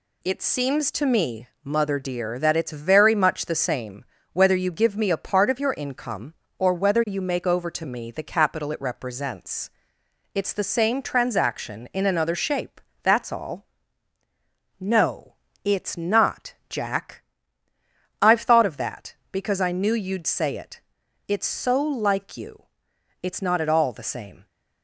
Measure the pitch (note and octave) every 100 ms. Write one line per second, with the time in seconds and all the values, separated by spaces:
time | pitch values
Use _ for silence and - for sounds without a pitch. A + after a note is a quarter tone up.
0 | _ _ F3+ - - - B3+ D4 D4 -
1 | C#4 A#3 C#3+ A2+ A#2+ _ C#3 D3+ D3 C#3+
2 | C3 B2 A2 B2 D#3 D#3+ D#3+ D3 D#3 G3
3 | G#3+ G#3+ F#3 - - E3 - C#3 A2 G2+
4 | - _ _ E3+ F#3+ F#3 F3+ E3 A3 G3
5 | G#3 D#3+ - F#3+ G#3 B3 C#4+ - C#3+ C3
6 | - G2 C3 _ _ _ F#3+ F3+ G3 G#3
7 | A3+ G3 F#3 F3 F3+ F3 E3+ - D#3+ B2
8 | A#2 A#2 D3+ F3 D3+ D#3 D3 - C3 -
9 | B2+ B2 C#3 G2+ - - - _ _ _
10 | _ _ _ G3 - - G3 - A3 C4
11 | - B3+ B3 G3+ B2+ - - G#2+ B2 G3
12 | G3 F3 D#3+ - - C#4 B2 - _ _
13 | F#3 A3+ - D#3+ A2 F3+ _ _ _ _
14 | _ _ _ _ _ _ _ _ F#3 A3+
15 | D#3 G2 - _ _ _ G3+ G3 - -
16 | E3 A3 D#3+ - - _ _ - A#2 C3
17 | - - _ _ _ _ _ _ _ _
18 | _ _ G#3 A3+ - A#3 G#3 C#3 A#2 -
19 | - _ _ F#3+ G3+ F#3 F3+ F3+ G3+ A3+
20 | F#3 F#3+ D#3+ - D3+ A2 - - _ _
21 | _ _ - G3+ - - B3 B3+ D4+ C4+
22 | G#3 G3 G3 - F2+ - _ _ _ _
23 | _ _ F#3 - F#3+ F3 D#3 D#3+ C#3 A#2+
24 | - B2+ G2+ D#2+ - _ _ _